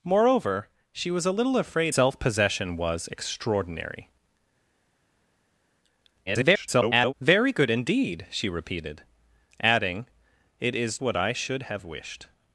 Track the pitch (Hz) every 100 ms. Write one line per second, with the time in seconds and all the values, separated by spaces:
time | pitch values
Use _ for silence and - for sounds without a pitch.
0 | 175 196 240 254 104 98 - _ _ -
1 | 175 175 170 196 247 247 170 160 165 147
2 | 127 - 131 107 101 - 95 85 85 85
3 | - - - - 120 101 87 85 - -
4 | - _ _ _ _ _ _ _ _ _
5 | _ _ _ _ _ _ _ _ _ _
6 | _ _ 92 110 135 202 - 127 110 117
7 | 123 - 131 190 262 233 127 117 123 240
8 | 247 82 87 - 104 85 - 87 76 76
9 | _ _ _ _ _ _ 110 117 98 90
10 | 120 _ _ _ _ _ 123 117 117 -
11 | 131 95 98 123 - 131 127 104 90 73
12 | - - - _ _